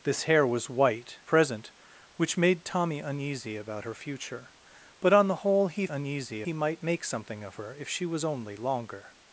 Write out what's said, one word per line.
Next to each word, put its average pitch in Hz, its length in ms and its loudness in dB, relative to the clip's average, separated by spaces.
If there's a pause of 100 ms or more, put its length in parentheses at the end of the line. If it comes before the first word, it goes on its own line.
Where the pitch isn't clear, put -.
This 139 200 0
hair 156 240 6
was 120 220 0
white 123 580 2
present, 127 460 2 (440)
which 165 200 0
made 175 280 4
Tommy 165 360 0
uneasy 139 560 -6
about 104 280 -8
her 113 100 -6
future, 127 580 -10 (480)
but 185 120 6
on 202 160 6
the 180 80 0
whole 196 320 2
he 190 180 -4
uneasy 139 560 -6
he 165 100 -4
might 156 300 -2
make 165 220 -2
something 110 380 -6
of 98 120 -10
her 110 200 -10
if 147 140 -12
she - 160 -4
was 165 200 -2
only 120 320 -4
longer. 113 580 -4 (200)